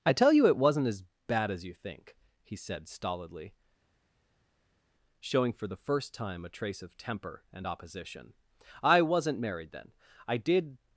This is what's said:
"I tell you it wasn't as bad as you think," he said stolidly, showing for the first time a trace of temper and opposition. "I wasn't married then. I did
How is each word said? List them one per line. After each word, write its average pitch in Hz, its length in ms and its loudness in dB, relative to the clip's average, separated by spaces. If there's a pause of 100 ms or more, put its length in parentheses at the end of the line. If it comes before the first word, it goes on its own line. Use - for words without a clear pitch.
"I 156 80 6
tell 269 200 6
you 294 140 8
it 127 100 6
wasn't 143 300 4
as 101 160 -2 (240)
bad 110 240 0
as 90 140 -6
you 87 80 -10
think," - 440 -14 (280)
he 107 100 -10
said 82 320 -10
stolidly, 87 680 -10 (1700)
showing 127 320 0
for 107 160 -8
the 92 80 -8
first - 380 -4
time 90 320 -8
a 85 40 -12
trace - 320 -8
of 90 140 -18
temper - 560 -10
and 92 160 -10
opposition. 82 680 -10 (500)
"I 170 180 6
wasn't 156 380 0
married 85 320 -6
then. 65 220 -16 (340)
I 120 100 0
did 160 400 0 (180)